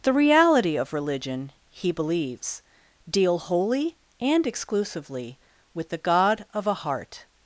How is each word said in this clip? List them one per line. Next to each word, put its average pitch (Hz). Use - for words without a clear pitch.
The 262
reality 294
of 131
religion 139
he -
believes 160
deal 180
wholly 220
and 311
exclusively 143
with 165
the 165
God 190
of 208
a 208
Heart. -